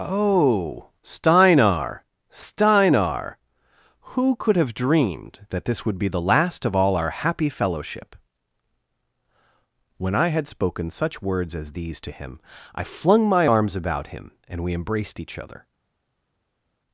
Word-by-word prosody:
Oh! 180 - +1
Steinar, 160 - +4 0.3
Steinar, 210 -2 +2 0.6
who 260 0 -1
could 215 -2 0
have 155 -9 +1
dreamed 125 - -1
that 90 -1 -6
this 120 -2 -3
would 105 -4 -2
be 100 +2 -2
the 90 -3 -4
last 160 - +2
of 100 - -2
all 95 0 +2
our 80 -1 -1
happy 155 - -2
fellowship?" 90 - -5 1.8
When 95 +2 -4
I 170 +8 +2
had 155 -3 -2
spoken 85 - -4
such 155 - -4
words 90 -4 -4
as 75 -2 -9
these 85 -2 -8
to - - -10
him, - - -15 0.3
I - - -7
flung 210 +6 +3
my 180 -6 +4
arms 110 -4 +3
about 95 - -5
him, - - -15
and 85 -1 -9
we 90 0 -4
embraced 105 +4 -5
each - - -10
other. - - -16
110 Hz, 140 wpm, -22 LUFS, -, 1.8 s, Steinar